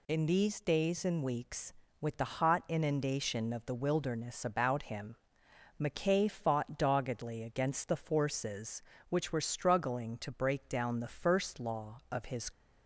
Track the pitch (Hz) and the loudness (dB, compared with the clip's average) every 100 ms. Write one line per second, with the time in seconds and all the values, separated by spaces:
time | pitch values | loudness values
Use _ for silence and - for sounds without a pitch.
0 | - 160 156 185 208 208 - 160 160 175 | 0 0 4 4 4 0 2 2 2 0
1 | 185 170 131 120 - - - - - _ | 0 0 0 -2 -6 -12 -12 -16 -20 _
2 | 151 - 131 - 160 170 - 160 156 143 | -6 -2 -4 2 4 4 2 0 2 2
3 | 135 135 - 120 113 117 - 123 139 151 | 0 0 -2 -2 -2 -4 -4 -2 2 2
4 | 135 117 120 - 120 104 123 143 - 104 | 0 -4 -6 -6 -4 2 2 2 -2 -8
5 | 104 117 _ _ _ - - _ 147 - | -8 -14 _ _ _ -20 -20 _ -4 0
6 | 196 196 214 - 165 143 - - 143 139 | 2 4 2 0 2 2 0 0 2 2
7 | 127 113 120 113 113 - 131 135 - 165 | 0 -6 -6 -8 -6 -2 0 -2 -2 -4
8 | - 156 147 - 110 101 110 - - - | 2 2 2 -2 -6 -8 -10 -14 -16 -20
9 | - 175 - 160 - - 180 180 139 123 | -2 -2 0 -2 -2 0 4 4 2 -4
10 | 113 117 - 123 131 139 _ 127 120 120 | -6 -8 -10 -2 0 0 _ -2 -2 -2
11 | 117 - 175 185 - - 117 113 107 113 | -4 0 4 4 2 -6 -4 -4 -8 -14
12 | - 123 - 123 - - _ _ | -6 -6 -4 -8 -8 -14 _ _